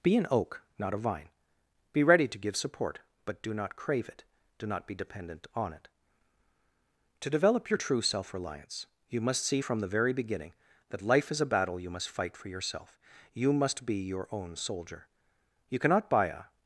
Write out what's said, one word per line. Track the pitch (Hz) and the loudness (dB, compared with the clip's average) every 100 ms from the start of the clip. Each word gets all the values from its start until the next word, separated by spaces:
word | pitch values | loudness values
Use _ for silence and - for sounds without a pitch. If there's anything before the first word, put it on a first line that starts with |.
Be | 175 226 | 6 4
an | - | 4
oak, | 123 - - _ - | 2 0 -8 _ -6
not | 98 | -4
a | 101 | -2
vine. | 113 82 76 _ _ _ _ _ _ | -2 -4 -10 _ _ _ _ _ _
Be | 147 | 4
ready | 147 175 131 | 8 8 6
to | 98 | 0
give | 104 | -4
support, | - - - 90 - _ _ | -4 -6 -4 -4 -6 _ _
but | - 101 | -8 -6
do | 113 | -6
not | 107 101 | -4 -6
crave | - - 135 - | -6 0 0 -2
it; | - _ _ _ _ | -14 _ _ _ _
do | |
not | 110 92 - | -4 -4 -6
be | |
dependent | 95 95 101 85 80 - | -8 -8 -8 -10 -12 -8
on | 117 98 | -4 -4
it. | 78 - _ _ _ _ _ _ _ _ _ _ _ _ _ | -6 -20 _ _ _ _ _ _ _ _ _ _ _ _ _
To | 135 | -2
develop | 151 190 240 - | 4 6 4 0
your | 214 | -2
true | - 127 | 2 2
self | - 101 92 | 2 -2 -6
reliance, | 95 87 73 - - - _ _ | -8 -8 -10 -12 -14 -14 _ _
you | 120 | -2
must | 117 127 | 0 -2
see | - 139 | 0 -2
from | - 113 | 0 -4
the | 98 | 0
very | 107 123 | 2 2
beginning | 131 113 95 76 _ _ _ _ | 0 -2 -6 -6 _ _ _ _
that | 95 | -6
life | 101 135 - | 4 4 4
is | 151 | -2
a | 139 | 2
battle | 107 92 90 | 2 2 -2
you | 90 | -6
must | 87 - | -8 -6
fight | - 90 - | -4 -4 -6
for | 98 | -12
yourself, | 92 - 78 - _ _ - - | -8 -8 -10 -14 _ _ -20 -16
you | - 131 | 0 2
must | 143 139 - 120 | 2 0 -2 -4
be | |
your | 101 92 95 92 | -4 -4 -6 -6
own | 107 87 | -8 -8
soldier. | 82 - 95 85 85 - _ _ _ _ _ _ | -8 -8 -8 -10 -16 -18 _ _ _ _ _ _
You | 127 | 0
cannot | 147 190 - | 4 2 4
buy | 117 90 | 2 2
a | 76 - _ | -2 -18 _